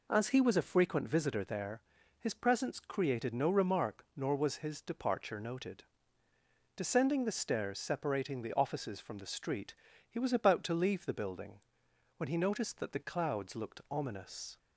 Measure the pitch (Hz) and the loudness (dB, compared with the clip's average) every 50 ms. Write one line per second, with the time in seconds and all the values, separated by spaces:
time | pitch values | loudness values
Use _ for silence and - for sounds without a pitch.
0 | _ _ 214 214 202 - - 269 254 254 185 185 - - - 180 185 - - 147 | _ _ 2 2 2 6 4 6 6 6 4 4 2 4 4 4 4 6 2 -2
1 | 123 113 139 165 143 147 - 107 98 - 113 101 101 101 107 117 _ _ _ _ | 0 2 0 2 2 2 0 0 -2 -2 -4 -4 -4 -4 -6 -10 _ _ _ _
2 | _ _ _ _ - 226 - _ - 247 247 - 262 247 - - - - - - | _ _ _ _ -6 -6 -6 _ 2 2 2 2 0 -4 -6 -10 -12 -6 -2 0
3 | 185 143 123 117 - 123 110 120 135 165 196 202 185 185 190 180 131 110 - - | 2 2 2 2 0 -2 0 2 2 4 4 4 4 4 2 2 2 0 -2 -8
4 | - _ _ 139 135 135 143 135 151 139 - - - 151 151 - _ - - _ | -20 _ _ -4 0 0 2 2 2 0 0 -2 -6 -8 -8 -8 _ -10 -10 _
5 | - 107 95 - - - 117 104 107 117 127 127 - - 98 - - _ _ _ | 0 0 0 0 -2 -8 -8 -6 -6 -6 -8 -8 -8 -10 -12 -12 -18 _ _ _
6 | _ _ _ _ _ _ _ _ _ _ _ _ _ _ _ - 180 - - 247 | _ _ _ _ _ _ _ _ _ _ _ _ _ _ _ -6 -4 2 4 4
7 | 262 269 294 269 247 226 - - - - 131 110 104 98 98 - - - 147 - | 4 4 2 2 0 -2 -2 -4 -2 0 0 0 0 -2 -4 -6 -2 -2 -4 -2
8 | - 147 139 139 131 - 139 127 113 113 - - 139 - - 135 - 117 104 95 | 0 0 0 0 0 -2 -4 -4 -4 -2 0 0 0 0 0 -6 -6 -8 -8 -8
9 | - - 110 101 101 - - - - 175 143 104 95 - - _ _ - - - | -10 -10 -10 -10 -8 -8 -10 -8 -4 -4 -4 -4 -6 -10 -16 _ _ -20 -20 -20
10 | _ _ _ 233 254 247 247 226 - 202 175 - - - 170 165 175 202 202 175 | _ _ _ -2 0 2 0 6 6 6 6 6 2 -2 0 2 2 2 2 0
11 | - - - - 107 95 92 92 95 95 101 101 _ _ _ _ _ _ _ _ | -2 -4 -2 -2 -2 -4 -4 -6 -10 -10 -12 -18 _ _ _ _ _ _ _ _
12 | _ _ _ _ 175 120 156 170 175 196 202 - 233 - - - - - - - | _ _ _ _ -4 -2 0 0 0 0 0 0 -4 -6 -4 -8 -8 -6 -6 -8
13 | _ - - 175 170 156 120 104 98 98 - 117 110 - - - - _ 147 147 | _ -4 -4 -2 0 0 -2 -2 -4 -6 -6 -6 -6 -6 -8 -18 -12 _ -4 -4
14 | 143 131 104 98 92 - - - - - - _ _ _ _ | -4 -4 -6 -8 -10 -12 -14 -14 -12 -14 -16 _ _ _ _